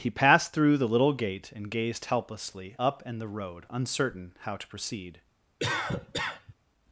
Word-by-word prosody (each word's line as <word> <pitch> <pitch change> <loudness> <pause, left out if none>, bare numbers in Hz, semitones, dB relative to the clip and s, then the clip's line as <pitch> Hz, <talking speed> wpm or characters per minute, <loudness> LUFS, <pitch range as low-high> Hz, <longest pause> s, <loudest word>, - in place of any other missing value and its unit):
He 120 - -1
passed 170 +7 +7
through 150 -2 +5
the 130 -4 +2
little 125 +6 +5
gate 100 -7 -5
and 105 -1 -10
gazed 115 +1 -3
helplessly 105 -5 -4
up 135 +3 0
and 120 -3 -8
the 110 - -7
road, 95 -4 -9
uncertain 120 -7 -2
how 105 - -6
to 100 0 -10
proceed. 100 -4 -8
115 Hz, 150 wpm, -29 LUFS, 100-130 Hz, -, passed